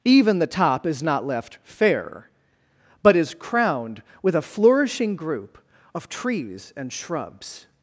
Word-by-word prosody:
Even 250 -6 +6
the 160 - +1
top 145 -7 +1
is 155 -5 -3
not 155 -4 -1
left 115 -4 -6
fair, 215 -2 -1 0.7
but 205 -2 +9
is 165 -3 +1
crowned 145 - -2 0.2
with 190 -2 +1
a 160 - +2
flourishing 240 - +2
group 160 -3 -8 0.4
of - - -9
trees 110 - -6
and 130 -3 -10
shrubs. - - -9
175 Hz, 140 wpm, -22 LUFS, 140-230 Hz, 0.7 s, but